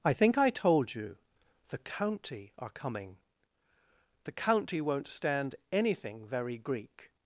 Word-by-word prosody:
"I - - +5
think 230 +5 +6
I 275 -1 +8
told 165 - +4
you 105 -3 -9 0.5
the - - -7
County 200 - -5
are 125 - -8
coming. 105 -8 -8 1.1
The - - -7
County 215 -6 +2
won't 145 -2 -1
stand 140 -4 -1 0.2
anything 185 - 0
very 120 +1 -3
Greek." 115 -1 -7
140 Hz, 130 wpm, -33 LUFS, -, 1.1 s, I